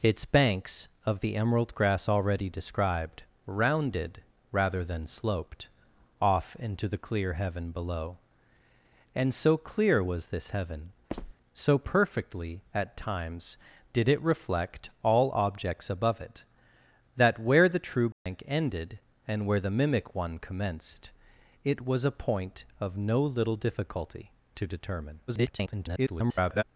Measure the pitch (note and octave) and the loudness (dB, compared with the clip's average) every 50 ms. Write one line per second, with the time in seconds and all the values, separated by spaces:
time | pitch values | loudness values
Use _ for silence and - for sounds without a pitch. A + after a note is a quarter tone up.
0 | - A2+ G#2 - - - - C#3+ C#3 A#2 G2 F#2 - - - - - - _ _ | 4 4 2 2 -2 4 4 6 6 6 2 0 -4 -6 -6 -6 -6 -10 _ _
1 | _ A2 G#2+ G2 - G#2+ G2+ G#2 A2 A#2 A#2 A#2 A#2 - - - G#2 G2 G2 F2+ | _ -2 -2 0 -2 -2 0 2 2 4 4 2 2 0 0 2 4 4 4 2
2 | - - G#2 G#2 F#2+ G2+ G2+ F#2+ G2 F#2+ - F#2+ - - - - G2+ F#2+ F2 E2+ | 2 2 2 2 4 2 0 0 -2 -4 -6 -6 -8 -6 -2 0 0 2 0 -2
3 | D#2+ D#2+ - - - _ _ _ _ - G2 G2+ A2+ B2+ D3+ D#3+ D3+ C3 G2 F2 | -4 -6 -10 -18 -20 _ _ _ _ -8 -2 0 2 2 2 2 0 -2 -2 -2
4 | D#2+ E2 - - - _ _ _ _ _ - G2 G2 F#2+ F#2 F#2 F2 E2+ F2 D#2+ | -4 -6 -10 -14 -20 _ _ _ _ _ 0 2 2 2 0 -2 -4 -2 -4 -6
5 | E2 D#2+ - - - A2 G2+ E2+ D2+ _ - _ - - _ _ _ _ _ _ | -6 -8 -8 -4 -2 -2 0 -2 -4 _ -14 _ -18 -18 _ _ _ _ _ _
6 | - _ _ _ G#2 G2+ F#2+ E2+ - - - - B2 A2 G2 - - G2 - - | -20 _ _ _ 2 4 4 2 0 -4 -14 -10 -6 -6 -4 -4 -2 -4 -4 -4
7 | - - A2+ G#2 F#2+ F#2+ E2 E2 G2 F2+ E2 F2 E2+ E2+ E2 F2+ E2+ F2 F2 E2 | -4 -4 -2 0 0 0 0 -2 -2 -2 -2 -4 -8 -6 -6 -4 -4 -2 -2 -2
8 | D#2+ E2+ F#2 - _ _ _ _ _ _ _ _ _ _ _ _ _ _ _ _ | -4 -6 -8 -14 _ _ _ _ _ _ _ _ _ _ _ _ _ _ _ _
9 | _ _ _ B2+ C3 C3+ B2 - - D#3 D#3+ D#3 - - - - G#3+ G#3 D#3 G#2+ | _ _ _ 0 0 2 2 4 4 4 4 4 -2 -6 0 2 4 4 4 4
10 | F#2 F2+ F2 E2+ - - - E2 - - - G2+ F#2 E2+ D#2+ D2+ D#2+ F2 - _ | 4 2 -2 -4 -4 -6 -6 -6 -6 -4 -4 -4 -4 -4 -8 -10 -10 -14 -18 _
11 | _ _ - - - - - _ _ _ _ - - - C#3+ C#3 - - - F#3+ | _ _ -4 -4 -4 -12 -16 _ _ _ _ -2 2 4 4 4 2 0 2 2
12 | G3+ - - A#2+ F2+ _ - F#2 E2+ E2 E2+ F#2+ _ _ - G#2 G2 - - - | 2 2 -2 -6 -6 _ -10 -8 -8 -8 -10 -12 _ _ -4 -4 -4 -4 -8 -10
13 | - A#2 G2+ F2+ E2+ D#2+ E2+ E2+ - - - - - - - - _ _ - A#2+ | -6 -4 -4 -4 -4 -6 -6 -8 -8 -10 -10 -10 -16 -20 -20 -20 _ _ 0 2
14 | A2+ A#2+ D3 - - E3 D#3 - - - F2+ E2+ F2 - - - - - _ _ | 4 4 2 2 2 0 0 0 -2 -2 -2 -2 -2 -4 -8 -16 -16 -18 _ _
15 | - A2+ A2 A#2+ C3+ C3+ - - G2+ G2+ G2 - - F#2 E2+ - - - G2 F2+ | 2 4 6 6 4 4 2 0 0 0 -2 -2 -4 -4 -4 -4 -6 -6 -4 0
16 | A2+ A2+ A2+ - F#2+ - - - - _ _ _ _ _ _ _ _ _ _ _ | 0 0 0 0 -8 -14 -14 -20 -20 _ _ _ _ _ _ _ _ _ _ _
17 | _ _ _ B2+ A#2+ A#2 A2+ - A2 A#2 C3+ D#3+ F3+ F3+ E3+ E3+ - - - B2 | _ _ _ 4 4 4 4 2 2 4 6 8 8 6 4 0 -6 -2 0 2
18 | A#2+ A#2 G#2+ _ _ F#2 F2+ - - - C#3 D#3 D#3+ C3+ F#2 E2+ E2 F#2 G#2+ - | 2 2 0 _ _ -8 -8 -8 -6 -4 -2 0 0 0 -2 -4 -6 -6 -10 -16
19 | _ _ _ _ _ - G#2+ G#2+ G#2 G2+ G#2 G2+ F2+ G2 G2 A#2+ C#3 D3+ C#3 G#2 | _ _ _ _ _ -4 -2 -2 2 2 2 2 2 0 2 2 2 4 2 0
20 | - - - G2 F2 E2+ E2 E2 - - F#2+ F#2 G#2 G2 E2 D#2 - - - - | 0 -2 -6 -6 -4 -4 -6 -8 -8 -8 -4 -4 -2 -4 -4 -6 -8 -10 -10 -12
21 | - - - - - - - - - - _ _ _ C#3 C#3+ - B2+ B2+ C3 B2+ | -16 -20 -20 -20 -20 -20 -20 -20 -20 -20 _ _ _ -2 -2 -2 -2 -2 0 2
22 | B2 C#3+ - - - - A2 F#2+ F#2 F#2 - - - - - - G#2+ F#2+ F2+ G#2 | 0 -2 -2 -2 -2 0 0 0 -2 -6 -10 -14 -18 -18 -8 -6 -6 -4 -2 -2
23 | G2+ G#2+ A2+ C3 D3 D3 B2+ A#2+ A2+ A2 A2+ G#2+ - A#2 - - G2 - - F2+ | 0 2 2 2 2 0 0 0 0 0 0 0 -2 -4 -2 -4 -8 -6 -6 -8
24 | D#2+ - - - - - _ _ _ _ _ - G#2 E2+ F2 E2 - - F#2+ E2+ | -8 -8 -10 -16 -16 -16 _ _ _ _ _ -6 -6 -6 -6 -8 -6 -6 -6 -6
25 | D2+ D2+ D2+ D#2 _ - A#2 A2+ A#2+ - - - G2+ - - G2+ F2+ - F2 - | -6 -10 -14 -14 _ -8 -2 -2 -2 -2 -2 -6 -6 -4 -4 -6 -6 -4 -2 -2
26 | C3 - F#2 D#2+ A2+ A#2+ - F#2 F#2 F2+ - G#2 G#2+ _ _ | -2 -2 0 0 0 0 2 2 0 2 2 -2 -2 _ _